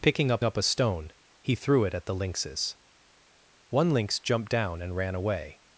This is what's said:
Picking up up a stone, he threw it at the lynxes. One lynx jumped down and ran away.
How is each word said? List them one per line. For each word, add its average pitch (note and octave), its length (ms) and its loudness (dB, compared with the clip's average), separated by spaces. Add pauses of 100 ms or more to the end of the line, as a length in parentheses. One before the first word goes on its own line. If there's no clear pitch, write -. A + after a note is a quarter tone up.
Picking C#3+ 300 2
up A#2 120 2
up A2+ 120 0
a G2+ 60 0
stone, F2+ 500 0 (300)
he B2+ 140 0
threw C3+ 280 4
it F#2 100 0
at F2+ 120 -6
the G2+ 80 -4
lynxes. F#2 640 -4 (920)
One D#3 200 4
lynx A2+ 300 2
jumped A#2 320 0
down G2 280 0
and F2+ 160 -6
ran F#2+ 200 -2
away. F#2 440 -2 (180)